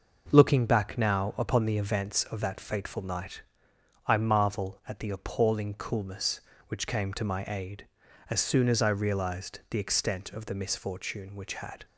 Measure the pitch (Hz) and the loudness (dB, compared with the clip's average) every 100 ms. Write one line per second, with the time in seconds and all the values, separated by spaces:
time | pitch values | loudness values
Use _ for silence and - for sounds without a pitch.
0 | _ _ - 147 139 135 113 113 104 - | _ _ 8 8 10 6 4 2 2 0
1 | 107 98 98 - 113 123 110 104 101 104 | 0 2 -2 -4 2 2 2 0 0 -2
2 | 98 - - 107 101 92 - 104 - - | -2 -4 -4 -4 -4 -6 -6 -6 -6 -8
3 | 95 90 87 - - _ _ _ _ _ | -4 -6 -6 -14 -18 _ _ _ _ _
4 | - 110 110 107 104 104 95 - - 107 | 0 2 4 4 4 0 -6 -8 -14 -8
5 | 107 95 - - 110 110 104 101 - 117 | -6 -6 -6 2 2 2 -4 -6 -4 -4
6 | 98 92 - - _ - _ 107 - 113 | -4 -4 -4 -6 _ -20 _ -8 -4 -2
7 | 95 98 107 95 98 104 92 101 - _ | -2 -2 -4 -4 -4 -6 -6 -10 -16 _
8 | _ - - 101 - 139 123 113 110 101 | _ -20 -4 -2 4 4 4 4 2 2
9 | 104 98 92 90 - - _ 110 101 - | 0 0 -2 -4 -10 -14 _ -6 -2 -2
10 | - 95 - - 110 98 95 - 104 92 | -2 -4 -8 -12 -8 -6 -4 -4 -6 -6
11 | - 107 95 101 95 - 117 - - | -8 -8 -10 -12 -10 -10 -10 -12 -18